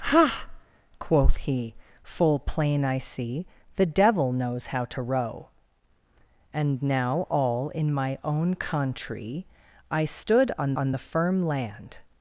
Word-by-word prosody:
ha!" 325 +2 +5 0.5
quoth 145 -4 +3
he, 120 -5 -4 0.3
"full 155 -4 +2
plain 145 +1 0
I 130 -1 +1
see, 130 +4 -5 0.3
The 195 - +4
Devil 175 - +4
knows 125 -1 -2
how 125 -2 -2
to 130 - -6
row." 125 -2 -3 1.0
And 145 -3 -1
now, 135 +4 0
all 130 +1 +1
in 150 -2 -1
my 135 -1 -1
own 160 +5 0
countree, 130 - -4 0.5
I 155 0 +2
stood 240 - +3
on 140 -1 0
on 135 0 0
the 130 - -2
firm 175 +5 0
land! 130 -9 -5
140 Hz, 135 wpm, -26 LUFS, 130-160 Hz, 1.0 s, ha